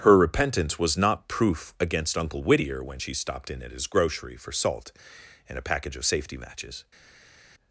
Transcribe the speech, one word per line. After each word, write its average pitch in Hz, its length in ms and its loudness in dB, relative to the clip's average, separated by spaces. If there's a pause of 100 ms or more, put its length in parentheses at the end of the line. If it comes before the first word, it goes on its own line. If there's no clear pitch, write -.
Her 104 160 10
repentance 90 600 2
was 80 180 2
not 101 300 2
proof - 520 0
against 82 380 -2
Uncle 73 240 -4
Whittier 69 420 2
when 67 160 -10
she 65 160 -10
stopped - 380 -8
in 62 100 -8
at 60 100 -14
his 64 140 -8
grocery 78 520 -2
for - 160 -14
salt - 400 -4 (560)
and 65 80 -10
a 64 40 -8
package 71 360 -4
of 62 80 -8
safety 73 320 -2
matches. - 480 -14 (840)